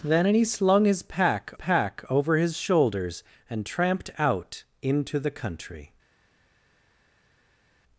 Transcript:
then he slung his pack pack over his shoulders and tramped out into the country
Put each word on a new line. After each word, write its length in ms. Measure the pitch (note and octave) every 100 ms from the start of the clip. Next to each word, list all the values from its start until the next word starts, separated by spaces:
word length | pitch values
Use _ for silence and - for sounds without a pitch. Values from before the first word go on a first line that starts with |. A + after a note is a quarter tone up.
then 220 | D3 E3 F#3+
he 100 | G#3+
slung 420 | A3 - F#3 G3
his 180 | G#3 F#3
pack 500 | - E3 F3 G#2+ -
pack 520 | - D#3 E3+ G2+ - -
over 280 | C3+ D3 D#3+
his 200 | E3+ D#3
shoulders 680 | - F3 B2+ G2 F2+ F2 _ _ _
and 160 | A2+
tramped 460 | G#2 - F3+ F#3 - -
out 440 | D3+ G2 - - _ _
into 380 | C3 C#3+ C#3 D3
the 120 | C#3+
country 640 | - G#2+ E2 - E2 D2 _ _ _ _ _ _ _ _ _ _ _ _ _ _ _ _ _ _ _ _